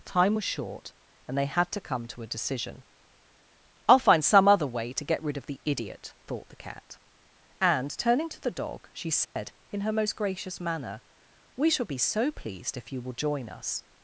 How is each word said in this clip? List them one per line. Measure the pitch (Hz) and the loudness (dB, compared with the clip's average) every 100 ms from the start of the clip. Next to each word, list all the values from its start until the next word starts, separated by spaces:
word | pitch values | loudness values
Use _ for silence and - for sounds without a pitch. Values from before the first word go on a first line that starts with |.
Time | - 185 190 | -2 2 2
was | 214 | 2
short | - - 101 104 - _ _ _ - | -4 -6 -6 -8 -12 _ _ _ -4
and | 135 | -2
they | 139 | 0
had | 175 175 | 0 0
to | 202 | -4
come | - 127 117 | -4 -6 -6
to | - | -10
a | 117 | -10
decision. | - - 131 - - - _ _ _ _ _ _ _ _ _ - | -8 -6 -4 -6 -12 -20 _ _ _ _ _ _ _ _ _ 6
"I'll | 262 | 8
find | - 165 | 10 6
some | - 202 196 | 8 8 8
other | 202 143 | 6 4
way | 117 120 | -2 -4
to | - | -6
get | 151 165 | -2 -2
rid | 156 139 | 0 -4
of | - | -6
the | 135 - | -6 -2
idiot!" | 135 104 110 - - - | -2 -4 -10 -16 -20 -10
thought | 120 - | -8 -8
the | - | -14
Cat. | - - _ - _ _ _ _ _ _ | -14 -14 _ -20 _ _ _ _ _ _
And, | 185 143 139 - | 2 2 -2 -2
turning | 233 247 320 | 2 2 0
to | - | -4
the | - | -6
Dog, | 170 110 - - | -4 -6 -8 -14
she | - 165 | -10 -4
said, | - - 113 107 - _ | -4 -4 -6 -8 -14 _
in | 202 | -4
her | 208 | -2
most | 214 214 - | 0 -2 -2
gracious | 208 190 185 - | -4 -2 -8 -6
manner, | 175 165 113 107 _ _ _ _ _ - | -6 -4 -6 -10 _ _ _ _ _ 0
"We | 320 | 0
shall | - 214 | 2 -2
be | 135 | -2
so | - 214 269 | -2 0 -2
pleased | - - 95 - 127 | -2 -8 -8 -8 -10
if | - | -8
you | 131 | -8
will | 123 | -8
join | 120 151 147 117 | -4 -2 -2 -6
us!" | 117 - - - _ | -10 -8 -8 -12 _